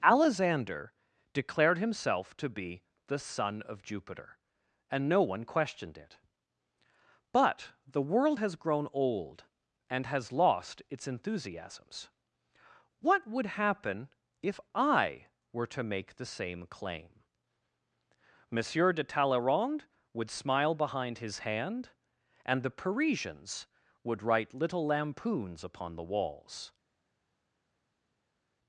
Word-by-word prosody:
Alexander 190 - +6 0.4
declared 155 +4 +4
himself 220 +2 -1
to 145 - -4
be 90 -5 -8 0.2
the 140 +1 -2
son 105 -6 -3
of 105 -2 -12
Jupiter, 105 -2 -11 0.5
and 135 +1 0
no 185 +5 +7
one 135 -10 0
questioned 125 - -2
it. - - -20 1.1
But - - +4 0.2
the 140 +1 0
world 250 - +4
has 210 -7 -1
grown 150 -2 0
old, 130 -6 -1 0.5
and 130 +1 -1
has 135 -6 -2
lost - - +3
its - - -10
enthusiasms. 170 - -7 0.9
What 380 - +5
would 215 -3 -3
happen 200 - 0 0.3
if - - -3
I - - +4 0.2
were 120 0 -3
to 130 - -5
make 100 -4 -5
the 125 - -9
same 90 -5 -6
claim? 85 -3 -10 1.3
Monsieur 160 +11 +3
de 155 -3 0
Talleyrand 140 - +2 0.3
would 115 -1 -4
smile 140 +4 +2
behind 130 -6 -2
his 110 -4 -6
hand, 185 - -3 0.6
and 130 0 +2
the 130 - -1
Parisians 190 - -1 0.4
would 115 -3 -3
write 115 -1 +3
little 165 +3 -1
lampoons 150 - -1
upon 90 -2 -10
the 85 - -8
walls.' 100 +4 -4
135 Hz, 115 wpm, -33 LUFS, 110-180 Hz, 1.3 s, no